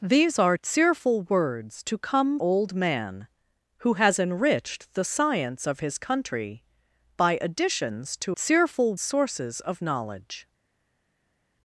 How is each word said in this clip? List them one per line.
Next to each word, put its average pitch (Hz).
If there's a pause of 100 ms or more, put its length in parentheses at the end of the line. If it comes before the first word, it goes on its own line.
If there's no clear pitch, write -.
These 277
are 180
cheerful 294
words 139
to -
come 277
old 190
man 117 (500)
who 240
has 202
enriched 180
the 190
science 170
of 139
his 147
country 117 (520)
by 175
additions 151
to 185
cheerful 262
sources 254
of 180
knowledge. 117 (1300)